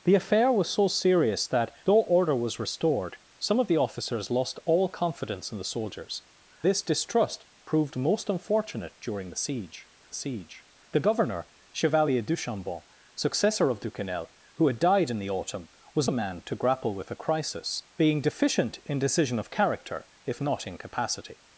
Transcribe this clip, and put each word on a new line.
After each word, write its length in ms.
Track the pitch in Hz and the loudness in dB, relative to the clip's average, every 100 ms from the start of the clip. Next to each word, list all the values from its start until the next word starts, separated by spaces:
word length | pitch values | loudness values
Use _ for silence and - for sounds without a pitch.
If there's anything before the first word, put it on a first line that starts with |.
The 120 | - | 6
affair 360 | 190 - 214 247 | 4 4 4 4
was 160 | 233 170 | 4 2
so 200 | - 202 | 2 2
serious 580 | - 185 185 123 98 - | 4 4 4 4 0 0
that 260 | 123 117 - | 0 0 -2
though 160 | - 214 | 4 4
order 340 | 214 180 170 | 6 4 4
was 240 | 131 117 - | 2 0 -4
restored, 580 | 107 - 160 123 90 - _ - | -6 0 0 0 -4 -10 _ -10
some 220 | - 226 | 0 0
of 80 | 240 | 4
the 100 | 160 | 2
officers 540 | 131 - - 113 98 | 2 -2 -4 -4 0
lost 280 | 123 131 - | 0 -2 -4
all 240 | - 170 190 | 0 2 2
confidence 640 | - 175 - 131 95 - | 0 -4 -2 -6 -6 -6
in 80 | 104 | -8
the 140 | - | -6
soldiers; 500 | 120 107 - - - - _ _ - | -4 -6 -8 -10 -12 -12 _ _ -2
this 180 | 185 190 | 0 0
distrust 680 | - 156 - 233 202 - - _ | -2 -2 0 0 0 -4 -16 _
proved 320 | - 160 147 131 | -2 0 0 -2
most 320 | 139 208 - | 0 -2 -2
unfortunate 640 | 185 - 214 214 113 85 _ | -4 0 -2 -2 -8 -8 _
during 280 | - 101 92 | -6 -6 -6
the 80 | 85 | -8
siege 520 | - 131 90 - - _ _ | -6 -6 -6 -14 -20 _ _
siege. 520 | - 143 117 85 - - _ _ | -10 -6 -6 -10 -18 -20 _ _
The 80 | 156 | 0
Governor, 480 | 170 226 156 90 - _ _ | 2 2 0 -2 -8 _ _
Chevalier 480 | - 156 156 151 127 | -2 2 4 4 2
Duchambon, 640 | 107 165 - 104 92 85 - _ _ | 0 -4 -4 -6 -6 -8 -12 _ _
successor 560 | - 143 - 208 214 147 | -4 -2 2 0 2 0
of 100 | 110 | 2
Duquesnel, 460 | 110 - 95 87 85 _ - - | -4 -6 -4 -4 -6 _ -20 2
who 100 | 156 | 2
had 120 | 117 | 4
died 300 | 175 196 147 | 4 4 2
in 100 | 113 | -2
the 120 | 98 | -2
autumn, 400 | 95 87 98 82 _ - | -4 -4 -10 -12 _ -4
was 160 | - 127 | -2 0
a 100 | 127 | 0
man 260 | 101 90 | -2 -6
to 100 | - | -8
grapple 400 | 110 123 131 113 | -2 0 0 -2
with 160 | 98 - | -4 -8
a 60 | - | -6
crisis, 680 | - 160 147 - - - - - | -2 -2 -2 -8 -8 -8 -10 2
being 240 | 156 151 | 2 4
deficient 580 | 147 - 285 - 123 - | -2 2 2 2 -2 -4
in 160 | - 143 | -6 -2
decision 400 | 135 - 135 120 | 0 2 2 0
of 100 | - | -2
character, 560 | - 190 110 - 82 - _ | 0 0 0 -6 -10 -10 _
if 160 | - 120 | -8 -4
not 280 | 143 127 - | -2 -2 -6
in 100 | 87 | -12
capacity. 640 | - - 117 - - - _ | -8 -4 -4 -4 -8 -20 _